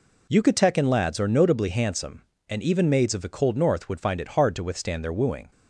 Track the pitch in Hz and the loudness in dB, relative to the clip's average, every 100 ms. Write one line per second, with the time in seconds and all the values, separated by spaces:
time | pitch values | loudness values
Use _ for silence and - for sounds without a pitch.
0 | _ _ _ 180 247 - 190 170 135 127 | _ _ _ 2 4 4 2 4 2 2
1 | 82 80 101 123 175 123 98 104 113 87 | 0 -2 0 4 4 2 0 -2 -2 -4
2 | 71 76 _ _ _ 107 143 185 170 135 | -10 -14 _ _ _ -4 -2 0 2 2
3 | 120 101 92 - 135 107 - 92 - 92 | 2 -2 -8 -2 0 2 0 -2 -4 -4
4 | 101 90 73 - 131 87 90 90 - 82 | -4 -4 -4 0 0 0 -6 -6 -6 -6
5 | 80 87 131 69 62 _ | -4 -2 -2 -4 -12 _